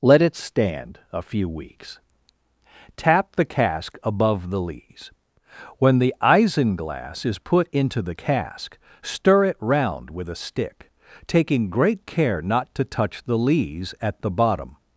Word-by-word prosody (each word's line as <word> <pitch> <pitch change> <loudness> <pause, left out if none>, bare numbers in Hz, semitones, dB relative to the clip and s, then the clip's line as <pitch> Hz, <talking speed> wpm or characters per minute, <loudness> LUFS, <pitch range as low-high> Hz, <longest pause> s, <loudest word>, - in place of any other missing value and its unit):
Let 140 +5 +9
it 170 -2 +3
stand 90 - -3
a - - -4
few 100 -4 -4
weeks. 80 -2 -13 1.0
Tap 185 +5 +3
the 175 - +3
cask 105 - -2
above 105 -4 0
the 100 +1 -2
lees. 85 -9 -10 0.7
When 130 -1 +5
the 125 +1 +2
isinglass 115 - +2
is - - -2
put 175 -1 +1
into 135 -2 0
the 85 -1 -7
cask, - - -4 0.2
stir 195 +1 +4
it 185 - -1
round 110 - -1
with 90 +2 -9
a 85 - -8
stick, - - -7 0.3
taking 145 - +2
great 205 - +1
care 135 - 0
not 115 +9 -2
to 135 - 0
touch 105 -7 -4
the 120 -2 0
lees 105 - 0
at 105 -3 -5
the 110 - -2
bottom. 90 - -1
115 Hz, 150 wpm, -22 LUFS, 90-150 Hz, 1.0 s, Let